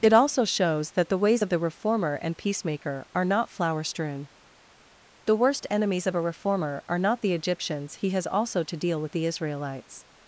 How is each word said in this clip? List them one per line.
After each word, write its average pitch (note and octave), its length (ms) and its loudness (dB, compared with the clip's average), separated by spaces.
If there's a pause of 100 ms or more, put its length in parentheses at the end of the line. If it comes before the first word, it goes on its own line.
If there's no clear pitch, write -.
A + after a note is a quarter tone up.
It A3 120 6
also B3 320 6
shows D#3 480 0
that F3 160 2
the F#3+ 80 2
ways G#3+ 260 4
of G3+ 80 0
the F3 100 2
reformer E3+ 560 0
and E3 220 -4
peacemaker D3+ 760 -4
are F3+ 120 0
not G3+ 240 0
flower D#3+ 340 -2
strewn. C#3+ 460 -6 (960)
The A3 100 4
worst B3 340 2
enemies G3+ 380 0
of F3+ 80 -2
a F3 60 2
reformer E3+ 680 -2
are F3 120 -2
not G3+ 220 0
the F#3+ 120 0
Egyptians D#3+ 640 -4
he F#3+ 160 -2
has F#3 140 -2
also F#3+ 380 0
to D#3 140 -6
deal E3 240 -2
with D3+ 100 -6
the E3 140 -2
Israelites. C#3+ 800 -6 (220)